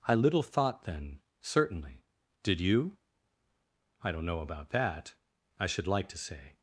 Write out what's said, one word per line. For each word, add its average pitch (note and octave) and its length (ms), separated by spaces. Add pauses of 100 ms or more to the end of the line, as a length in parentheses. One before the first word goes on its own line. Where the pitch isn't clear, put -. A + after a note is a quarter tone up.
"I A#2 80
little D3 280
thought - 400
then, D2 360 (200)
certainly. D#2 640 (380)
Did F#2 180
you?" A2+ 360 (1040)
"I G2 100
don't E2 140
know E2+ 140
about D2+ 300
that; G2+ 440 (440)
I G2 80
should F#2 200
like F#2+ 220
to - 80
say." C#2+ 460